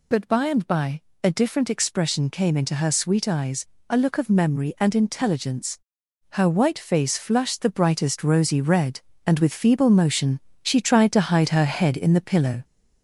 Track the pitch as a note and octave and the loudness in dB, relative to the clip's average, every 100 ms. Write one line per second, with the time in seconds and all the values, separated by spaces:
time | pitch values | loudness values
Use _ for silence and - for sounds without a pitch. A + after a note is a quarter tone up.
0 | _ A3+ - A#3 D4 C#4+ - E3 C#3 D3+ | _ -2 0 -2 0 -2 0 -2 -2 -6
1 | _ _ F#3+ E3 A#3 C#4+ A#3+ A3 - - | _ _ -2 0 -2 0 -4 -4 -4 -2
2 | D#3+ - C#3 - F#3 D3+ C3+ C#3+ D#3+ - | -2 -2 -4 -2 0 0 -2 -2 -2 -2
3 | - G#3 G#3+ D#3+ C3+ C3 - _ _ A#3+ | -2 -2 -2 -4 -4 -8 -12 _ _ 0
4 | C4 - A#3+ G3 E3 C#3 C#3+ - G3+ A3 | 0 -2 0 2 2 0 -4 -2 0 2
5 | G#3+ - B3 D3+ C3+ B2+ - - _ _ | -2 -2 -2 -2 -4 -8 -10 -14 _ _
6 | _ _ _ - F3+ E3 C#4+ E4 - E3 | _ _ _ 0 0 2 0 -2 -2 -2
7 | C#3 - - A#3 B3+ - A#3 F#3+ E3+ D#3+ | 0 -6 -2 -2 -2 -4 -4 0 0 2
8 | C#3+ - D3+ D#3+ D#3+ C#3+ C#3 F3+ C3+ - | -2 -2 0 2 2 0 0 0 0 -8
9 | - - - D#3 D#3 - A3+ B3+ C4 G3 | -20 -8 -2 2 0 2 0 4 4 4
10 | D#3+ - C#3 C3+ - - - B3+ - A#3 | 4 0 -2 -4 -10 -12 -2 -2 2 4
11 | A3 A3 E3 E3+ D#3 D#3 D3 - E3+ C3 | 4 2 2 2 2 2 0 0 0 2
12 | E3+ F3 - F#3 C3 A#2+ - _ _ _ | 2 2 2 0 0 -4 -10 _ _ _